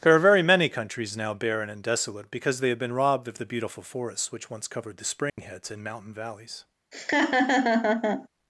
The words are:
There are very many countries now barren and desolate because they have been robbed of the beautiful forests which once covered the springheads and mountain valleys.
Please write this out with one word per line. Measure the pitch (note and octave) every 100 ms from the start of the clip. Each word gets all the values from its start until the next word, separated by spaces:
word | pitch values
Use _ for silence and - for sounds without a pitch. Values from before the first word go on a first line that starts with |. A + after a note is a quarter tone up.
There | E3
are | D#3+
very | F#3 G3+
many | E3+ F#3 D3+
countries | - G#2+ - G#2+
now | A2 G#2+
barren | G2+ A#2 A2 G#2+
and | G#2
desolate | G2+ A#2 - G2+ G#2
because | B2 C#3+ B2+
they | C3
have | A#2
been | B2
robbed | B2 C#3 C3+ A#2+
of | -
the |
beautiful | A2 A#2+ G#2+ -
forests | - B2+ A#2+ G2 -
which | A2+ -
once | A2 -
covered | B2 A2 F#2
the |
springheads | - - C#3+ - - F#2 -
and | G#2+
mountain | G#2+ A2+ G2+
valleys. | G#2+ A2+ G#2+ A#2 - - _ _ - - D4 D4+ C4 B3+ C4 A#3 A3+ G#3+ A3+ G#3+ - - _